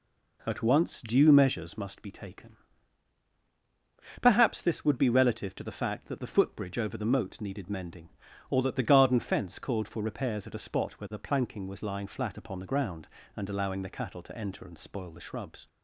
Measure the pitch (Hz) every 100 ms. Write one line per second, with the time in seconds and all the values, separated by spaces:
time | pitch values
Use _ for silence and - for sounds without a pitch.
0 | _ _ _ _ - 107 113 143 175 -
1 | 110 123 151 143 135 - 85 - 98 -
2 | 101 - 98 - 113 113 _ _ _ _
3 | _ _ _ _ _ _ _ _ _ _
4 | - - 247 208 226 - 175 - 151 127
5 | 131 120 127 110 98 - 110 - 113 101
6 | - 135 127 - 185 - 90 117 107 95
7 | 107 131 95 - 101 95 90 98 90 85
8 | 82 _ - - - 131 127 127 117 139
9 | 131 123 - 170 92 - - 113 104 113
10 | 107 - 131 107 107 107 - 135 92 -
11 | 104 107 - 139 123 104 95 98 104 98
12 | 98 - 113 - - 92 95 139 117 82
13 | - - - - 98 101 98 95 95 -
14 | 113 90 - - 101 92 87 85 - 101
15 | 90 82 - 123 95 - - _